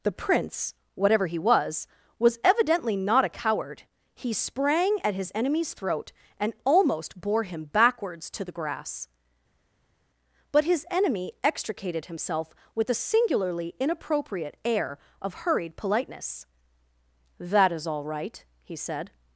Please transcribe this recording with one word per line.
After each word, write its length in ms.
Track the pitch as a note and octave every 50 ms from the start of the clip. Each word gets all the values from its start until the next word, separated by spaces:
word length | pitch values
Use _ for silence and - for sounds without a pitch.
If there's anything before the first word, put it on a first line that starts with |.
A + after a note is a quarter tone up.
| _
The 80 | G#3
prince, 600 | F#3 - - - F4+ G#3 D#3+ D#3+ - - - - - _ _ _ _
whatever 320 | - G3 G3+ A3 G#3 G3
he 120 | E3 F3 E3
was, 480 | E3 A3 A#3+ E3 D3+ D#3 D#3+ - - _ _ _ _ _ _
was 220 | _ A3+ A#3+ A3+ - -
evidently 520 | D#4 G4 A#4 A4 C#4 D#4+ F4 - A3+ G3+
not 280 | G3 F#3+ G3 A3 C4 A3+
a 60 | E3+
coward; 540 | - - - A3 A3 F3+ C#3+ C#3+ D3 - - _ _ _ _ _ _
he 180 | - - B3 A3
sprang 640 | - - - _ C4 C#4 C#4+ D4+ E4 F4+ G4+ G#4+ G4+ -
at 100 | G#3+ F#3+
his 180 | F#3+ F#3+ - -
enemy's 400 | A3 B3 C4+ D4 D#4+ E4 - -
throat 360 | - F#3+ F#3 E3 D3 - - _ _ _ _ _ _
and 160 | G#3 A3 - _ _
almost 560 | C4 D4+ F#4 G4 C4+ E3 D#3 - - - F#3
bore 220 | - G3+ G#3 A3+ G#3+
him 220 | F3+ F3+ D#3+ D#3
backwards 680 | D3 - G3+ A#3 B3 B3+ - G#3 F3+ E3+ E3 - -
to 120 | - - F#3+
the 80 | F3
grass. 560 | E3+ F3 D#3+ D3+ C#3 C3+ D3 - - - - _ _ _ _ _ _ _ _ _ _ _ _ _ _ _ _ _ _ _ _ _ _ _ _ _ _ _ _ _
But 140 | - D4 D4
his 200 | D#4 F4+ D4 - -
enemy 400 | - F4 G4+ D#4+ A3+ F3+ F3+ F3+ - _
extricated 680 | - D4 - - - - G3 - G#3 F#3 D#3+ E3 -
himself 460 | - E3+ E3 - - E3+ D#3 E3 _ - _ _ _ _
with 140 | A3+ A3 -
a 60 | A#3
singularly 800 | - - - - A4+ A#4+ G#4 D4 G#3+ F#3+ F#3 F3 E3+ E3+ E3+ - _
inappropriate 800 | C4 D4+ E4+ E4 - - G#3 G3 F#3+ - G3+ F3+ D#3+ D3 - _ _
air 340 | - - G3+ D#3 B2+ C#3+ _ _ _ _ _
of 240 | - G3 - - -
hurried 320 | F4+ D#4 G#3+ E3+ E3 -
politeness. 720 | - - G3 G3+ A#3 B3+ - E3+ D#3 - - - - - _ _ _ _ _ _ _ _ _ _ _ _ _ _ _ _ _ _ _
"That 320 | E3+ F3 G3 G#3 F#3+ F3+
is 160 | E3+ D#3+ D3
all 160 | E3 D3+ D3 D3
right," 420 | D3+ D#3 D3+ D#3+ A3+ - - - _ _ _ _
he 100 | - E3+
said 360 | D#3 - - D#3 C#3+ F3 G3 _ _ _ _ _